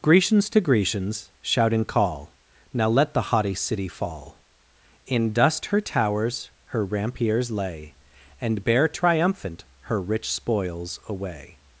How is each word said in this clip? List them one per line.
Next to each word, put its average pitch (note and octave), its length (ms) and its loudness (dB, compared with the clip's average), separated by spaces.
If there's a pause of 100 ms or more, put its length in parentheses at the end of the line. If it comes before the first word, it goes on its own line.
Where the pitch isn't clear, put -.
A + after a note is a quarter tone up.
Grecians F#3 480 4
to G#3+ 120 4
Grecians G#2+ 680 0 (120)
shouting A2+ 440 0
call, E2 500 -2 (380)
'Now A2+ 160 0
let C3+ 240 2
the B2 80 0
haughty G#2 320 0
city F#2+ 340 -4
fall; - 540 -10 (640)
In A#2 260 0
dust A#2+ 360 2
her G3+ 120 2
towers, A2+ 720 -2 (140)
her A2 200 -2
rampiers A2+ 680 -2
lay, F2 440 -6 (440)
And A2 240 -2
bear B2+ 240 4
triumphant E3 800 0 (160)
her G#2 200 -2
rich G2+ 300 -2
spoils F2+ 760 -4
away.'" F2+ 540 -8 (200)